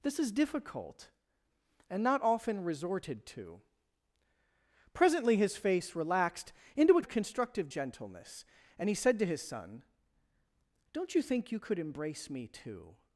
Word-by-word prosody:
This 285 +2 -3
is 285 -8 +1
difficult, 300 +4 -3 0.8
and 190 +4 -3
not 270 +2 +4
often 225 -3 +1
resorted 170 - -5
to. 85 +3 -15 1.3
Presently 335 -11 +5
his 205 -1 +2
face 180 -3 0
relaxed 175 +1 0 0.2
into 315 +6 +8
a - - +4
of - - -5
constructive 225 - -2
gentleness, 115 - -10 0.3
and 210 - -1
he 205 - +1
said 250 +3 +4
to 215 - +3
his 160 -4 -3
son: - - -11 1.1
"Don't 355 +3 -6
you 335 - +6
think 250 -4 -3
you 220 - -3
could 205 -3 -3
embrace 150 -1 -7
me, 125 -5 -9
too?" - - -16
205 Hz, 140 wpm, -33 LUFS, 165-255 Hz, 1.3 s, into